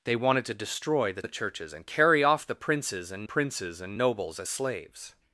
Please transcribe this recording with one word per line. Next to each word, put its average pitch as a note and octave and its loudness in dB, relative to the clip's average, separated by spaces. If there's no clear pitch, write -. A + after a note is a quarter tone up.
They A#2+ 2
wanted B2+ 4
to A#2 -6
destroy G#2+ 0
the F#2+ -8
the G#2 -8
churches, E2+ -6
and D#2 -14
carry D#3 6
off D3 4
the A#2 -4
princes G2+ -2
and G2+ -8
princes G2+ -2
and G2 -8
nobles G#2 0
as F#2 -8
slaves. - -6